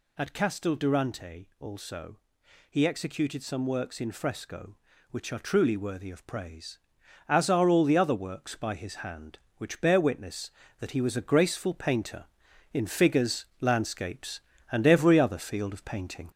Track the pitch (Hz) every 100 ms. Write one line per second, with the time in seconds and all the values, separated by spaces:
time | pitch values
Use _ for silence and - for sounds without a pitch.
0 | _ - 139 - 196 - 175 147 143 139
1 | 131 - 90 85 95 _ 113 101 - 90
2 | 82 107 _ _ _ - _ 143 156 -
3 | 156 - 143 139 - 131 131 127 - -
4 | 117 - 147 - - 87 95 - _ _
5 | _ 123 - 117 - 202 147 104 101 92
6 | 95 90 - 120 87 80 - - _ _
7 | _ - - 147 170 180 180 170 147 160
8 | 175 110 92 92 - - 113 92 101 -
9 | 98 80 78 - _ _ 110 - 160 190
10 | 147 120 95 - - _ - _ 107 131
11 | 123 113 - 147 180 - 190 170 - 123
12 | - - - _ _ _ _ - 104 -
13 | 170 135 120 - - _ 123 117 110 -
14 | 90 - - - _ _ _ 117 127 165
15 | 165 160 120 92 - 104 101 98 - 107
16 | 90 - 82